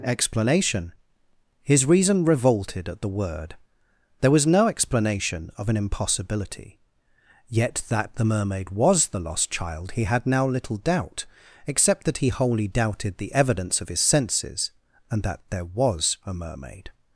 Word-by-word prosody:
Explanation? 120 - +1 0.7
His 140 -1 +5
reason 185 +3 +4
revolted 120 - +1
at 85 - -12
the 110 - -4
word. 95 -6 -7 0.7
There 130 - +5
was 155 0 +5
no 195 +7 +6
explanation 105 - -1
of 100 - -6
an 110 - +1
impossibility. 100 +1 -4 0.7
Yet 115 +2 -1
that 110 -2 -3
the 120 -3 -1
mermaid 100 -4 -2
was 160 - +4
the 100 - -7
lost 80 -3 -1
child 85 +2 -7
he 115 - -2
had 120 +2 -1
now 130 0 +2
little 120 -5 -4
doubt, 170 - -3 0.4
except 175 +8 +4
that 160 - -1
he 135 - +1
wholly 120 -4 -1
doubted 105 -3 -3
the 100 - -9
evidence 120 -10 +1
of - - -11
his 85 0 -3
senses, 120 - +2 0.4
and 110 - -2
that 100 - -6
there 90 -4 -6
was 95 -3 0
a 100 - -8
mermaid. 80 -7 -13
110 Hz, 150 wpm, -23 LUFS, 95-130 Hz, 0.7 s, no